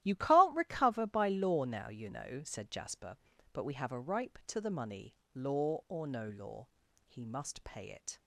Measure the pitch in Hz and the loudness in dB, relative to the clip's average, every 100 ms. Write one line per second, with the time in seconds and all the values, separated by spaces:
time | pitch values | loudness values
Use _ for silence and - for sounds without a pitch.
0 | 196 196 - 320 381 302 339 - 254 226 | 0 -2 8 10 10 4 -4 4 4 4
1 | 220 220 202 196 190 165 127 110 110 107 | 0 2 2 2 4 4 2 -2 -6 -10
2 | 107 - - 135 151 - 104 98 - - | -8 -8 -8 -8 -8 -8 -6 -8 -8 -10
3 | 90 95 _ - - - 127 139 131 123 | -10 -14 _ -20 -12 -6 -6 -4 -6 -6
4 | 135 208 247 - - 220 214 170 110 98 | -4 -4 -4 -12 -8 -4 -4 -4 -6 -8
5 | - _ _ 131 135 143 151 160 _ 170 | -14 _ _ -6 -2 2 0 -2 _ -6
6 | 151 123 110 101 101 107 - _ _ _ | -4 -4 -6 -8 -10 -12 -16 _ _ _
7 | _ - 113 127 143 - - 113 104 - | _ -12 -8 -6 -8 -10 -12 -12 -12 -12
8 | - - | -14 -14